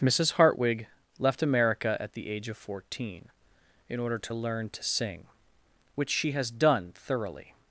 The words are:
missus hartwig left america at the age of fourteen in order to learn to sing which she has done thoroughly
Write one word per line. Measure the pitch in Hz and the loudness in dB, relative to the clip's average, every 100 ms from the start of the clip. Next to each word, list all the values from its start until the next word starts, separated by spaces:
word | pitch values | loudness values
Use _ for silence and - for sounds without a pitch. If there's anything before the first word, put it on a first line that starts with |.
missus | 131 - 160 | 2 2 0
hartwig | - 160 - 120 113 110 _ _ - | 6 6 6 0 -2 -8 _ _ 0
left | 131 - | 0 2
america | 151 123 117 107 113 107 | 2 4 4 2 -2 -2
at | 107 | -6
the | - 101 | -8 -8
age | 107 110 | -6 -8
of | 107 | -10
fourteen | - 98 _ - 117 87 - _ _ _ _ _ _ | -10 -10 _ -8 -8 -10 -18 _ _ _ _ _ _
in | 123 | -4
order | 120 117 | -2 -4
to | - | -4
learn | 117 117 113 110 | -4 -2 -4 -6
to | - | -6
sing | - - 110 85 - _ _ _ _ _ _ | -4 -2 -4 -6 -18 _ _ _ _ _ _
which | - 143 | -6 -2
she | - 156 | -2 -2
has | 139 117 | -2 -4
done | 117 156 123 87 | 4 4 4 0
thoroughly | - - 127 101 71 - - _ | -14 -4 -2 -2 -8 -16 -20 _